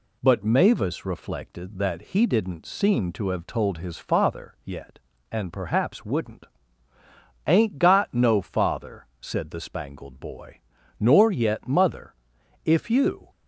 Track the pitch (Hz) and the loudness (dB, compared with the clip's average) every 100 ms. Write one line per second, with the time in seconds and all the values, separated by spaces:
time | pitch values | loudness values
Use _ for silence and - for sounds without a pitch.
0 | _ _ 131 120 107 123 196 202 95 - | _ _ 2 4 4 4 6 4 0 -2
1 | 98 87 - 80 - - 92 98 98 82 | -6 -6 -6 -8 -8 -12 -10 -2 -2 -2
2 | - 196 226 120 92 82 - - 202 165 | -4 0 2 0 -2 -8 -10 -2 0 2
3 | 90 - 98 92 - 117 104 82 87 82 | -2 -2 -4 -4 -4 -2 -2 -2 -8 -10
4 | - 185 180 - 52 _ - 87 - - | -2 0 0 -2 -16 _ -10 -10 -10 -20
5 | _ _ _ 113 92 98 90 175 151 - | _ _ _ -6 -6 -8 -4 -2 -4 -10
6 | 104 131 117 110 - _ _ _ _ _ | -6 -4 -6 -18 -20 _ _ _ _ _
7 | - - _ _ - 185 220 143 175 196 | -20 -20 _ _ 0 2 2 2 4 4
8 | - 120 120 107 - 110 95 73 - 110 | 2 2 4 2 0 0 0 -2 -8 -18
9 | _ _ - 98 80 82 - 87 71 71 | _ _ -6 -6 -4 -10 -8 -8 -8 -12
10 | 69 65 78 65 - - _ _ _ _ | -16 -12 -12 -12 -16 -20 _ _ _ _
11 | 110 156 220 156 110 110 - 151 165 62 | 4 6 6 2 0 0 0 2 2 -2
12 | 60 _ _ _ _ _ - 160 - 240 | -18 _ _ _ _ _ 0 0 2 0
13 | 233 - - _ | 2 -2 -16 _